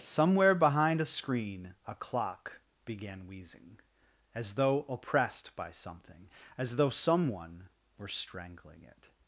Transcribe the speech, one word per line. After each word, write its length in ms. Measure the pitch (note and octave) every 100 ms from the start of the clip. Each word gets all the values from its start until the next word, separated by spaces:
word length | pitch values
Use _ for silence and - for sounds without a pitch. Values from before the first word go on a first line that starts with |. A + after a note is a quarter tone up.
Somewhere 520 | - - D#3+ F#3+ F#3+
behind 440 | F#3 D3+ C#3+ D#3 E3
a 60 |
screen 680 | D3+ - - B2 G#2 F#2+ F2+ -
a 80 | -
clock 680 | G#2+ - B2 G2+ F2+ - - _ _
began 420 | - G#2 G#2 F#2+ F#2
wheezing, 540 | F#2+ F2 - - A2 _ _ _ _ _
as 200 | A#2 G#2
though 320 | G#2 C3+ C#3 -
oppressed 680 | B2+ - C#3+ A#2+ - - -
by 160 | E2+
something, 560 | E2+ F#2 E2+ - E2+ F#2 - - -
as 200 | B2+ A#2+
though 120 | C#3+
someone 760 | - - E3+ D#3 F#2 E2 F2 F#2 _ _ -
were 100 | G2+
strangling 760 | - - F#2+ F2 E2+ D2+ E2
it. 240 | C#2+ - - _